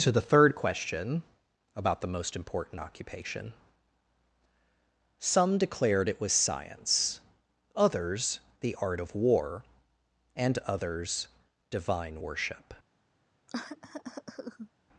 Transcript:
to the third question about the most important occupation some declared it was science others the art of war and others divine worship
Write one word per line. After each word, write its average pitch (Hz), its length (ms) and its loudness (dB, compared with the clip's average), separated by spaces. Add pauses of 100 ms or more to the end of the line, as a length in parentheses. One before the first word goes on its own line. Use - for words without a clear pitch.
to 131 100 6
the 113 160 2
third 147 300 8
question 101 680 -2 (520)
about 98 260 0
the 92 60 -4
most 90 300 -4
important 90 440 -6
occupation - 760 -10 (1600)
some 190 380 4
declared 110 500 2
it 104 140 -2
was 104 120 -2
science - 880 -2 (560)
others 101 640 0 (220)
the 120 180 -2
art 90 220 -2
of 87 140 -8
war 101 500 2 (680)
and 127 320 2
others 87 600 -4 (420)
divine 85 500 -2
worship - 540 -6 (2250)